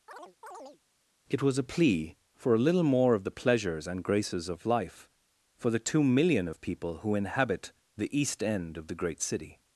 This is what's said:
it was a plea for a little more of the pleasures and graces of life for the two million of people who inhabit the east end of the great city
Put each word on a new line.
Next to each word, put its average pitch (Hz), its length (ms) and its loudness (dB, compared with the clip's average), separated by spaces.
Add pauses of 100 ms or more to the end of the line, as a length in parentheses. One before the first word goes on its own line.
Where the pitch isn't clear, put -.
(1300)
it 135 140 -2
was 139 160 2
a 135 40 -2
plea 98 560 0 (180)
for - 180 2
a 110 60 6
little 170 240 4
more 127 320 4
of 95 100 -2
the 95 60 -4
pleasures 92 580 0
and 90 160 -6
graces 95 460 0
of 85 160 -8
life 110 420 -2 (480)
for - 140 0
the 113 100 0
two 156 240 0
million 131 460 4
of 80 140 -8
people 85 360 -6
who 107 160 -2
inhabit 101 580 -2 (240)
the 104 220 -4
east 143 240 -2
end 95 340 -2
of 80 120 -12
the 90 80 -8
great 82 260 -4
city - 400 -8 (140)